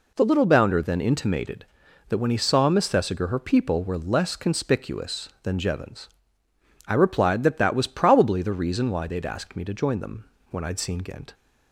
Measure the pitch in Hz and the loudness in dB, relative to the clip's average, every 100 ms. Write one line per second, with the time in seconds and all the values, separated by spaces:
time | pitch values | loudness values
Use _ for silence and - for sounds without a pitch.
0 | _ - 240 302 220 139 104 87 82 87 | _ -2 2 4 6 6 6 2 0 0
1 | 85 139 107 78 - - - _ _ _ | 0 0 0 -2 -4 -10 -16 _ _ _
2 | _ 107 120 120 - 139 143 185 - 98 | _ -2 -2 -2 2 2 4 2 2 -2
3 | - 92 90 127 - 254 - 85 92 90 | -2 -4 -4 -4 0 0 2 -2 -2 -6
4 | 82 123 180 - 175 160 - 131 - 53 | -2 -2 -2 -4 -4 -4 0 -2 0 -8
5 | - - - _ 95 92 92 76 - - | -8 -10 -14 _ -4 -2 -2 -4 -8 -16
6 | - _ _ _ _ _ _ _ - 110 | -20 _ _ _ _ _ _ _ -2 2
7 | 190 - 92 104 147 - 95 123 127 - | 2 4 2 4 0 2 0 0 -4 2
8 | 180 269 131 92 90 92 87 95 127 90 | 6 6 4 0 -2 -2 -2 0 -2 -2
9 | 82 87 80 55 - 87 92 101 143 110 | -4 -4 -6 -8 -10 -8 -8 -2 -2 -2
10 | 101 110 - _ _ 92 80 95 - 87 | -6 -12 -16 _ _ -6 -6 -6 -4 -6
11 | 90 - - - _ _ _ | -6 -12 -16 -20 _ _ _